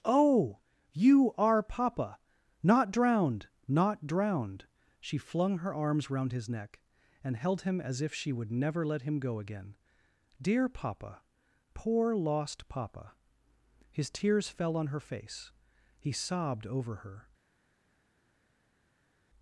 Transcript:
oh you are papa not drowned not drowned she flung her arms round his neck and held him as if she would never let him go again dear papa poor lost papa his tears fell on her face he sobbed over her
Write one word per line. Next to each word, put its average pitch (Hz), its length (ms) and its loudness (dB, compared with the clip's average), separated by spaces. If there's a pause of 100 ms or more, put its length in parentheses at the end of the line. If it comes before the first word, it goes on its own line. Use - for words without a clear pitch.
oh 247 520 4 (360)
you 262 440 8
are 214 240 4
papa 202 560 -4 (460)
not 214 260 6
drowned 196 600 2 (180)
not 165 400 0
drowned 151 580 -2 (340)
she - 200 -6
flung 180 400 -2
her 165 160 -4
arms 151 340 0
round 131 220 -2
his 117 180 -6
neck 110 300 -8 (440)
and 131 140 -4
held 175 240 -2
him 185 180 -2
as 131 220 -6
if 151 100 -2
she - 220 -6
would 117 180 -4
never 151 320 0
let 151 200 -2
him 151 160 -2
go 127 180 -4
again 101 380 -10 (680)
dear 233 260 2
papa 107 540 -8 (540)
poor 226 400 0
lost 151 520 -2
papa - 460 -10 (760)
his 147 180 -4
tears 208 400 0
fell 165 260 -4
on 160 120 -2
her 143 140 -6
face - 500 -12 (480)
he 147 120 -4
sobbed 139 540 -4
over 117 400 -6
her 101 220 -16 (2250)